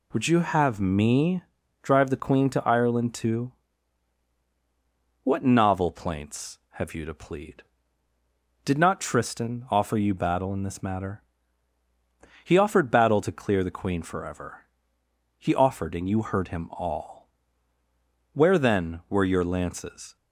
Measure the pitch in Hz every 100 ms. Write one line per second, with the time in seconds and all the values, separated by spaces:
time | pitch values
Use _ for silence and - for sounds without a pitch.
0 | _ 120 110 170 165 160 143 104 95 98
1 | 110 127 160 180 _ _ _ _ - 139
2 | 135 127 - 135 135 139 117 117 120 120
3 | 117 - 117 113 123 _ _ _ _ _
4 | _ _ _ _ _ _ _ _ _ _
5 | _ _ - - 135 123 104 92 87 -
6 | 90 76 73 - - - _ - 85 80
7 | 76 78 - 76 78 - _ _ _ _
8 | _ _ _ _ _ _ - 139 175 190
9 | - 123 - - 117 120 123 101 104 113
10 | 104 95 87 90 95 98 95 - 101 92
11 | 95 104 _ _ _ _ _ _ _ _
12 | _ _ - - - 175 208 202 127 120
13 | 113 104 - - - 98 90 - 95 87
14 | 80 82 80 76 73 - _ _ _ _
15 | _ _ _ _ - - 131 - 82 85
16 | 92 107 107 101 90 85 82 - 87 76
17 | - - _ _ _ _ _ _ _ _
18 | _ _ _ 139 165 190 127 101 82 82
19 | _ 101 95 92 87 90 90 - 85 -
20 | - _ _